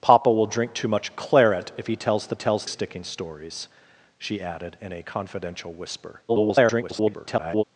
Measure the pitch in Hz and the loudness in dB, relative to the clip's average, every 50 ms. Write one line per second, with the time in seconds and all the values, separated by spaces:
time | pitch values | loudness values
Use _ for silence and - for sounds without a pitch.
0 | - - 120 117 - 127 113 110 110 104 - 117 117 117 - - - 113 107 104 | 8 8 6 8 8 4 4 4 2 0 0 -2 -2 -2 -4 -6 -2 -2 -2 -2
1 | - - - - - - - 139 120 110 98 87 - - - - - - 110 - | -2 -6 -12 -12 -2 4 6 8 8 6 4 0 -6 -8 -12 -10 -6 -6 -6 -2
2 | - 117 107 104 - - 113 - - 120 107 104 - - - - 104 - - 90 | 0 0 0 0 -2 -6 -10 -4 -2 -2 -2 -2 -2 -8 -8 -8 -8 -8 -8 -12
3 | 87 - - - 92 82 78 73 80 82 - - - - _ _ _ _ _ _ | -12 -12 -10 -10 -10 -12 -10 -14 -14 -14 -14 -14 -16 -16 _ _ _ _ _ _
4 | _ _ _ _ - - 107 101 92 87 82 82 87 87 - _ 107 95 90 85 | _ _ _ _ -8 -8 -6 -6 -6 -8 -8 -8 -10 -12 -12 _ -14 -12 -12 -12
5 | 85 - - 110 98 92 - 98 92 87 90 - - 87 85 85 87 - - - | -12 -8 -8 -8 -8 -6 -8 -8 -8 -8 -10 -10 -14 -14 -12 -12 -12 -12 -12 -14
6 | - - - - _ - 117 104 107 107 101 139 127 113 113 117 - 85 - - | -14 -18 -20 -18 _ 0 2 2 4 4 6 6 6 6 4 2 -2 -4 -2 0
7 | 107 107 101 - - - - 117 - - - 107 107 _ _ | 0 0 0 -4 -12 -4 -4 -2 -2 0 -2 -2 -2 _ _